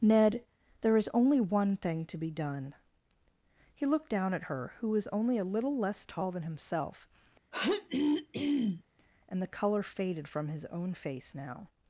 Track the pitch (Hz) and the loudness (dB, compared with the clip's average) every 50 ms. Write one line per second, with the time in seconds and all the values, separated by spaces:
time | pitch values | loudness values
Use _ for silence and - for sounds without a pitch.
0 | 226 214 220 220 214 214 208 240 - _ _ _ _ _ _ _ - 226 220 220 | 8 8 8 8 8 6 4 2 -8 _ _ _ _ _ _ _ 2 4 4 4
1 | 208 - - 240 240 269 294 269 220 170 208 202 202 202 196 - - 175 160 160 | 2 2 2 4 4 6 4 4 2 2 2 2 2 2 0 0 -2 -2 -2 -2
2 | 160 - - 160 160 160 156 165 151 147 139 139 135 139 139 - _ _ _ _ | -4 -6 -6 -6 -6 -6 -4 -4 -4 -4 -4 -6 -8 -10 -12 -16 _ _ _ _
3 | _ _ _ _ _ _ _ _ _ _ _ _ _ _ _ _ 285 277 302 302 | _ _ _ _ _ _ _ _ _ _ _ _ _ _ _ _ 0 2 2 0
4 | 302 - 220 196 190 190 185 165 180 - 151 131 123 - - - 233 220 214 208 | 0 -2 -2 0 2 0 0 -2 -2 -4 -4 -4 -4 -8 -8 -6 -2 0 0 0
5 | 202 - - 208 220 240 254 220 185 185 196 226 233 277 294 262 208 190 208 - | 0 0 -2 0 0 2 2 0 0 0 -2 -2 0 0 0 0 0 -2 -2 -4
6 | - - - 175 190 185 180 180 156 165 160 147 - - 175 160 143 - - - | -12 -10 -6 -4 -4 -4 -4 -4 -6 -6 -8 -10 -6 -2 -2 -2 -2 -4 -8 -14
7 | - _ _ _ _ _ _ _ _ _ - - - 233 415 403 - _ - 269 | -20 _ _ _ _ _ _ _ _ _ -6 -2 0 0 0 0 -4 _ -2 0
8 | 294 294 294 - 302 _ - - 285 285 285 277 233 202 175 165 - _ _ _ | 2 2 2 0 -2 _ -6 -4 0 2 2 2 2 2 0 -2 -8 _ _ _
9 | _ _ _ _ _ - 190 185 185 - - - 214 202 208 208 196 - - - | _ _ _ _ _ -6 -4 -4 -2 -4 -2 -2 0 2 2 0 -2 -4 -4 -4
10 | 190 185 180 160 147 - - 151 151 147 156 151 - - - 170 175 185 175 - | -2 -2 -2 -4 -8 -6 -4 -4 -4 -4 -6 -6 -8 -8 -8 -6 -6 -6 -6 -6
11 | - 147 135 - - - - 139 139 139 123 - - - _ _ _ | -6 -8 -8 -8 -10 -12 -14 -12 -12 -10 -12 -14 -14 -18 _ _ _